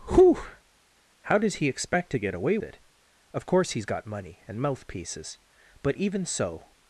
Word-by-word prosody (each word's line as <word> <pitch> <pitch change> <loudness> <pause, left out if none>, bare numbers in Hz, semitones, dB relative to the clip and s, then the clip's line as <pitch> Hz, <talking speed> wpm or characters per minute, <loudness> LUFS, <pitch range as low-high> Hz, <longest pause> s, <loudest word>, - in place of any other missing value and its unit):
Whew! 360 -3 +9 0.8
How - - +4
does 210 -4 +1
he 155 -6 +1
expect 175 +7 -1
to 135 - 0
get 100 -3 -2
away 90 - +1
it? - - -12 0.5
Of - - -6
course 185 -1 +3
he's 110 -4 -4
got - - -4
money 105 -3 -11
and 110 +5 -8
mouthpieces. 120 - -6 0.4
But 140 0 0
even 195 -1 -2
so 80 - -3
140 Hz, 165 wpm, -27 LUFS, -, 0.8 s, Whew